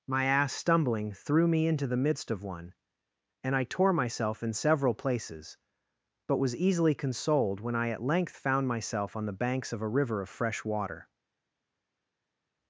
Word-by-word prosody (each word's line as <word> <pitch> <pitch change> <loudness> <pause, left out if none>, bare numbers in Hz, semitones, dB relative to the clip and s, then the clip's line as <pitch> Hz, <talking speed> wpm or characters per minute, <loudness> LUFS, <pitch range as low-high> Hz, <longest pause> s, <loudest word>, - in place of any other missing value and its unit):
My 130 0 +1
ass 135 +1 +3
stumbling 120 -11 +1
threw 155 - +2
me 160 -1 +3
into 155 -3 +1
the 125 -1 -1
midst 145 0 0
of 100 -3 -4
one, 90 -2 -9 0.7
and 130 +1 0
I 130 - +2
tore 190 +9 +2
myself 115 -7 -1
in 115 -1 -2
several 140 0 +3
places, 110 - -5 0.7
but - - +1
was 130 -3 0
easily 170 -4 +3
consoled 130 -6 0
when 120 +1 -3
I 115 0 0
at 115 - -5
length 165 +7 0
found 135 0 +1
myself 110 -3 -3
on 110 -1 -3
the 105 - -4
banks 125 +6 -2
of 115 -2 -5
a 110 - -1
river 115 -4 0
of 95 - -10
fresh 115 -2 -3
water. 105 -2 -5
125 Hz, 170 wpm, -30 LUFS, 110-145 Hz, 0.7 s, ass